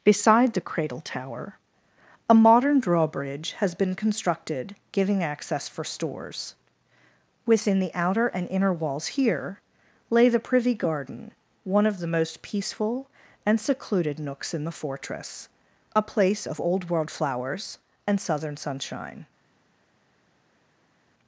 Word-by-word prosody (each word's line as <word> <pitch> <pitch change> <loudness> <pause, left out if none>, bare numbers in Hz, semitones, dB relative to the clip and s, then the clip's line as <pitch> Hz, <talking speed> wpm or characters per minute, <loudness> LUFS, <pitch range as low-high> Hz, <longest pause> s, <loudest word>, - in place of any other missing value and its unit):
Beside 220 +4 +6
the 185 - -1
Cradle 155 -8 -4
Tower 130 +1 -9 0.7
a 230 - +9
modern 235 +6 +8
drawbridge 155 - -1
has 190 -4 0
been 190 -1 0
constructed 185 - -2 0.2
giving 195 0 +2
access 150 -3 -4
for - - -8
stores. - - -7 0.9
Within 215 -4 +4
the 185 -3 -1
outer 190 +7 +2
and 180 -6 -4
inner 190 +1 +2
walls 155 -4 -3
here, 225 - -1 0.5
lay 235 +1 +7
the 235 -1 +3
Privy 250 +1 +2
Garden, 165 - -5 0.3
one 205 +2 +3
of 210 -3 0
the 170 - -5
most 165 -1 -1
peaceful 220 +6 -4 0.4
and 215 +2 +4
secluded 200 - -1
nooks 140 -1 -7
in 160 -3 -3
the 165 - -4
fortress 140 -4 -8 0.5
a 215 - +6
place 205 -1 +1
of 155 - -7
old 175 0 -1
world 160 -2 -1
flowers 140 - -4 0.3
and 205 -1 +2
southern 155 -4 -3
sunshine. 140 -3 -8
185 Hz, 125 wpm, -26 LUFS, 155-215 Hz, 0.9 s, a